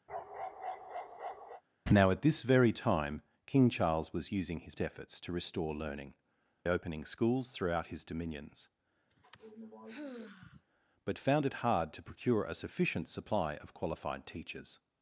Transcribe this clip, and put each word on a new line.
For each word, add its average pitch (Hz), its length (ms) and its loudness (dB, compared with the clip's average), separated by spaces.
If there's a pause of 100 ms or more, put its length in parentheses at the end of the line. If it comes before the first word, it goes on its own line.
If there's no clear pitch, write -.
(1900)
Now 98 220 8
at 92 100 0
this 156 200 4
very 123 320 6
time 78 480 0 (240)
King 127 240 8
Charles 82 420 2
was 87 200 -4
using 87 280 -2
his - 200 -12
efforts - 420 -6
to 90 120 -6
restore 80 420 -2
learning, 71 380 -6 (540)
opening 82 380 0
schools 123 500 0
throughout 85 300 0
his - 180 -8
dominions, 82 640 -6 (2500)
but 98 140 -4
found 139 260 4
it - 160 -2
hard 90 320 2
to - 80 -10
procure 107 440 2
a 82 100 -4
sufficient - 520 -2
supply 85 500 0
of - 180 -16
qualified 76 500 -4
teachers. - 540 -10 (220)